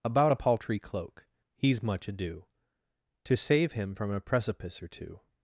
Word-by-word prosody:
About 140 +5 +5
a 135 - +5
paltry 115 -4 +1
cloak. - - -9 0.3
He's 135 -4 +3
much 105 -4 -3
ado 90 -6 -7 0.8
To 130 - +3
save 150 +5 +3
him 100 -4 -5
from 100 +1 -5
a 100 - -2
precipice 105 -5 -3
or - - -11
two. - - -14
110 Hz, 165 wpm, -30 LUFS, 100-130 Hz, 0.8 s, About